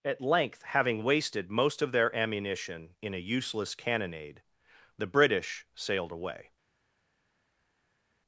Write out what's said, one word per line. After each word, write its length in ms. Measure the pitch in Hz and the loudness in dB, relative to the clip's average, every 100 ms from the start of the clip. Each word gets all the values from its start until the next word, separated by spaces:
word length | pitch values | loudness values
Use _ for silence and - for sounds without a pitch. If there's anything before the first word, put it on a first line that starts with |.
At 160 | 143 127 | -4 -2
length, 440 | 131 170 127 - | 2 2 2 -4
having 400 | - 143 127 110 | 0 2 4 2
wasted 480 | 113 151 - 107 90 | 2 2 2 -4 -2
most 320 | 110 143 - | 2 2 2
of 80 | 143 | 0
their 240 | 123 113 | 4 4
ammunition 800 | 113 113 107 101 92 - 82 80 _ | 2 0 0 -2 -4 -6 -10 -12 _
in 100 | 107 | -8
a 60 | 95 | -6
useless 560 | 90 127 - 110 98 | -2 -2 -2 -4 -4
cannonade, 680 | - - 113 95 80 76 73 _ _ _ - - - | -4 -2 -2 -2 -6 -12 -16 _ _ _ -20 -20 -8
the 100 | 104 | 0
British 600 | 139 143 98 - - - | 4 6 4 -2 -12 -14
sailed 380 | - - 98 85 | -10 -2 -2 -2
away. 380 | 85 87 50 - _ _ _ _ _ _ _ _ _ _ _ _ _ _ _ _ _ | -6 -8 -8 -18 _ _ _ _ _ _ _ _ _ _ _ _ _ _ _ _ _